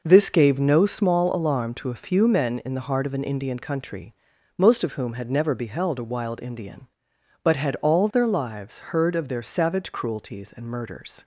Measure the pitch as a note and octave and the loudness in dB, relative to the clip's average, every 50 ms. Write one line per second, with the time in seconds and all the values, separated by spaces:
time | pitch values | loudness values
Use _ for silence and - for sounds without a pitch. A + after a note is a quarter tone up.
0 | _ D#3 F3 G3+ G3+ - - F3 D3 C#3+ C3+ C3+ C#3 C#3 D3 D#3+ G3 G3 - - | _ 8 8 8 8 6 4 6 6 6 4 4 2 4 6 4 4 2 2 0
1 | G#3+ F#3 F3 F3 F3 F3+ - F3 E3 D#3 C#3+ B2+ A#2 A#2 A#2+ - - B2+ A#2+ - | 2 2 2 2 2 2 0 0 0 0 0 0 -2 -4 -6 -6 -6 -8 -8 -8
2 | - - F3+ F#3+ G#3+ A#3+ A3 E3 C3 A#2 A#2+ B2 - C3 C3 C3 B2+ C#3+ C#3 C3+ | -6 0 2 4 4 4 4 2 2 0 -2 -4 -6 -6 -6 -6 -4 -2 -2 -2
3 | C3+ C#3 C3+ C3+ - - C#3 C3+ C3+ C3 B2+ B2 - - C#3+ C#3 C3 - - F#2 | -2 -2 -4 -4 -2 -2 -2 -2 -2 -4 -6 -6 -6 -6 -6 -6 -6 -8 -12 -12
4 | - A2 _ _ _ _ _ _ _ _ _ - F#3 G#3+ B3 - - C#3+ - - | -12 -16 _ _ _ _ _ _ _ _ _ 4 4 4 6 4 -2 -4 -4 -4
5 | B2+ A#2+ A#2 B2 B2 A#2 C3 C#3+ D#3 D#3+ B2+ A2 B2 G#2+ G#2 D#3 F#3 F3+ C3+ B2 | -6 -4 -4 -6 -6 -2 -2 0 0 0 -2 -2 -4 -6 -4 -4 -2 -2 -2 -4
6 | A#2 A2+ B2 B2 A#2 A#2 A#2 A2+ - B2 A#2+ A2+ G#2 G2 - - - _ _ _ | -6 -6 -6 -4 -4 -6 -6 -8 -8 -10 -10 -10 -12 -12 -14 -16 -20 _ _ _
7 | _ _ _ _ _ _ _ _ _ D#3+ D#3+ C3+ D3 D3 B2+ - - D3+ D#3 F3 | _ _ _ _ _ _ _ _ _ 0 2 2 0 -2 -2 0 2 2 4 4
8 | G3+ G#3+ - B3 B3 A#3 G#3 D#3+ C3 A#2 A2 G#2 G2 G2+ - - - - - E3 | 2 2 2 2 2 2 0 0 -2 -4 -8 -10 -12 -12 -16 -18 -12 -4 0 0
9 | E3 F3 E3+ E3+ D3+ C3 C3 A#2+ A#2 - - - E3 E3 F3 F#3+ F#3 - - - | 0 2 0 -2 -4 -2 -6 -6 -6 -4 -2 0 0 0 0 -2 -6 -6 -10 -6
10 | - A#2 A2 G#2+ - - A#2 G2 G2 - - - A#2 A#2 A#2+ A#2+ A#2+ A2 F2+ - | -6 -4 -6 -6 -8 -10 -12 -12 -12 -12 -12 -12 -10 -8 -6 -8 -8 -8 -10 -14
11 | - - - - - | -14 -16 -16 -16 -16